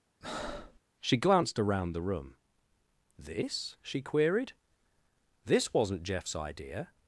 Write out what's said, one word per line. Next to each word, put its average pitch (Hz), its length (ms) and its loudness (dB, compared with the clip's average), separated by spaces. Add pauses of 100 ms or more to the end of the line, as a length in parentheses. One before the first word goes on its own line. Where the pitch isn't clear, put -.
(1000)
She - 160 4
glanced 170 420 4
around 98 340 2
the 85 80 -2
room. 85 340 -2 (840)
"This?" - 640 -6
she - 200 -6
queried. 160 520 0 (920)
"This 240 280 2
wasn't 98 300 2
Jeff's 90 320 -4
idea." 76 540 -6 (200)